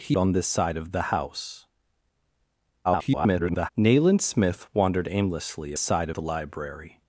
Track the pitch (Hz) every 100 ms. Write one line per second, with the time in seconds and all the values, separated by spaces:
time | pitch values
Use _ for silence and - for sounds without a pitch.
0 | - 117 92 90 - - 85 82 80 90
1 | - 87 71 - - - _ _ _ _
2 | _ _ _ _ _ _ _ _ 92 90
3 | - 135 98 90 87 87 82 - 110 131
4 | 170 196 - - 92 87 - 104 95 90
5 | 85 98 98 80 - - 73 73 - 87
6 | 82 80 80 80 73 78 73 73 78 _